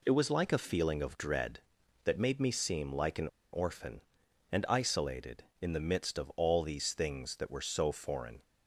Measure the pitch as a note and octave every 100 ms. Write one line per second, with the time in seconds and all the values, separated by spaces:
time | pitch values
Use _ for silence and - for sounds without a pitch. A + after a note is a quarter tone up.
0 | - C3+ D3 D3 F#3 D3 - F2+ D#2+ D2+
1 | C#2 - D2 C#2+ A#1 - _ _ _ _
2 | - E2 B2 C3+ C3 - - E2 C#2+ C2+
3 | D#2 - D#2+ _ _ E2+ F2 - - A1
4 | _ _ _ _ _ F#3+ - B2 B2 -
5 | C#2+ B1+ B1+ A#1+ - _ F2 D#2+ D#2+ F2+
6 | - - C#2+ - E2 E2+ D#2 D2 - -
7 | D#2 C#2+ - - - C#2 - - D2+ -
8 | - C#2 A#1+ A1+ _ _